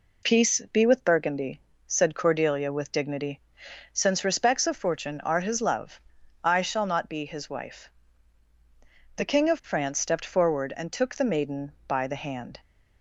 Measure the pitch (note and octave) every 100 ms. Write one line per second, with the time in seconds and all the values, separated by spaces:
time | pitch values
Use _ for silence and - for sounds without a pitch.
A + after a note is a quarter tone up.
0 | _ _ - A3+ A#3 - - A3 A3+ B3+
1 | - E3 D#3 C#3+ C#3 - _ _ _ -
2 | E3 - E3+ D#3 D#3 C#3+ C#3+ C#3+ C#3+ D3+
3 | C#3 C#3+ C#3+ D3 _ _ - - - -
4 | G3 F#3+ F#3+ F3+ B3+ C4 E4+ D4+ F#3 D#3+
5 | D3 D3 - E3+ F#3+ A3+ G#3+ A2+ - -
6 | - - - _ E3 F3+ F#3 A3 G3+ E3+
7 | - D#3 D3 D#3 - C3 - - - _
8 | _ _ _ _ _ _ _ _ - -
9 | - - D3+ C#4+ D#4 D#4+ - E3 C#3 C#3+
10 | - E3 - F#3+ E3+ C#3+ C3+ - E3 -
11 | B3+ - B3+ D#3 C#3+ C#3+ C#3+ - - C3+
12 | C3 C#3 D3 C3 A#2+ C3+ _ _ _ _